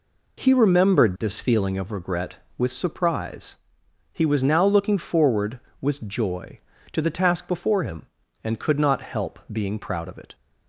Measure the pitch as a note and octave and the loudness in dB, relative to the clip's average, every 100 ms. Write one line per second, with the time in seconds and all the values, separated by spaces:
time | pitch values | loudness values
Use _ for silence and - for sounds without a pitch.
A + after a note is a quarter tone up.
0 | _ _ _ - C4 C4 G#3+ F3 G3 F3 | _ _ _ 0 2 6 6 6 4 4
1 | A2 F#2 G#2+ - - A2+ G2 F#2+ G2 G2+ | 4 2 -4 -2 0 2 2 -2 -4 -8
2 | F2 F2 F2+ - _ - B2+ - F3 - | -4 -4 -4 -10 _ -4 -4 -2 -6 -2
3 | E3+ C3+ E2+ - - - _ _ _ _ | -2 -2 -6 -10 -14 -16 _ _ _ _
4 | _ - D#3+ C#3+ C3 D#3+ G3 G3+ G3 G3+ | _ -2 0 2 2 4 4 4 2 -2
5 | - E3+ D3 G#2+ G#2 B2+ _ _ C#3 C#3 | 0 2 4 2 -2 -8 _ _ -4 -4
6 | G2+ A2 G#2 F2+ - - _ _ - - | -6 -2 -2 -2 -8 -18 _ _ -6 -2
7 | D#3 - F#3 F3 - F3 A3 G3+ A#2+ E2 | -2 0 0 0 -4 -4 0 0 -2 -6
8 | - _ _ _ A2+ A2+ - C#3+ D3 C3+ | -12 _ _ _ -6 -2 0 2 2 0
9 | - A2+ F2+ - - A2 G2 G#2 - F2 | -2 -4 -4 -6 -8 -4 -2 -4 -4 -6
10 | D#2+ - - - _ _ | -6 -12 -18 -20 _ _